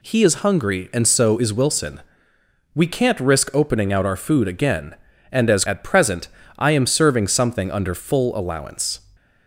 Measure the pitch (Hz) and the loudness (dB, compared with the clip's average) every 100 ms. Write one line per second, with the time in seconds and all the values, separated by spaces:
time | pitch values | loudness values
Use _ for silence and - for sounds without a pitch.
0 | - 220 196 - 208 185 101 92 90 120 | -2 2 4 4 0 0 0 -4 -4 0
1 | 117 - 113 107 117 104 143 - 73 69 | 0 2 2 2 0 0 -2 -2 -8 -12
2 | - _ _ _ _ _ _ 147 170 - | -20 _ _ _ _ _ _ -2 -2 0
3 | 247 - 131 135 - 147 151 113 98 98 | -2 0 2 2 2 0 0 0 0 0
4 | 95 95 - 151 101 90 143 87 73 - | 0 -4 0 2 2 0 -2 -2 -8 -18
5 | _ _ _ 131 113 101 101 98 - 190 | _ _ _ 0 2 2 0 -4 2 2
6 | 123 87 - - - - 139 151 123 - | 2 -2 -8 -20 -20 -2 0 2 0 2
7 | 156 123 101 - 123 117 92 101 92 87 | 2 2 0 0 0 -2 -4 -4 -4 -6
8 | - 139 123 107 87 82 71 - - - | -2 -2 0 -2 -6 -6 -10 -8 -8 -8
9 | _ _ _ _ | _ _ _ _